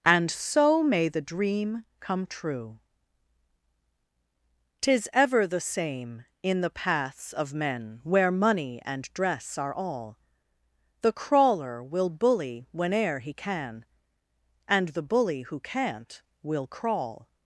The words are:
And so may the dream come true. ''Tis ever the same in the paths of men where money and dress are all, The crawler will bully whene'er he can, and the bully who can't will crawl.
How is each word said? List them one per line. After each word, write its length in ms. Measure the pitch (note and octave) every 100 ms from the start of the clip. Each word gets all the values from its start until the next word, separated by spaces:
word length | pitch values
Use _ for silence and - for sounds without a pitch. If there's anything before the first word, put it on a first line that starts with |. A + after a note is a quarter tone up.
And 280 | E3 F3 E3+
so 500 | - - D4+ D4 D#4+
may 280 | D4+ F#3 E3
the 120 | D#3
dream 640 | C#3+ E3+ G3+ G#3 G#3+ A3+ A3+ _
come 260 | - F#3
true. 540 | F#3 - D#3+ C3 A2+ A2 _ _ _ _ _ _ _ _ _ _ _ _ _ _ _ _ _ _ _ _
''Tis 260 | - B3+ -
ever 320 | A#3+ C4+ B3+
the 160 | F#3+ F3
same 640 | - - D#3+ C3 A#2+ A#2 - _
in 200 | F#3 F#3
the 80 | E3+
paths 640 | - F#3 D#3 C3 - -
of 200 | - C#3+
men 480 | D3 D3 B2 A2 A2+
where 280 | C#3+ F#3+ F#3
money 500 | F#3 G#3+ G3 C3+ A#2+
and 200 | - C3+ C3
dress 440 | - F#3 D3+ - -
are 160 | C#3
all, 440 | C#3 F#3 C3 A2 G#2+ _ _ _ _ _ _ _ _
The 120 | A3+
crawler 680 | - - C#4+ C4+ F#3+ C3 A#2+
will 260 | B2+ F3 F#3
bully 560 | D#3 A#3+ A#3 C#3 A#2 B2
whene'er 480 | D#3+ F3 G#3 G3+ C#3+
he 140 | B2
can, 520 | - G3+ F3+ C3 A2 - _ _ _ _ _ _ _ -
and 220 | G3 F3+
the 140 | E3
bully 400 | D3 A#3+ A3 C#3
who 160 | B2 D3
can't 640 | - B3+ C4 A2 A#2 - _ _
will 260 | D3+ D3+ C3
crawl. 640 | - A#3 G3+ B2 - - _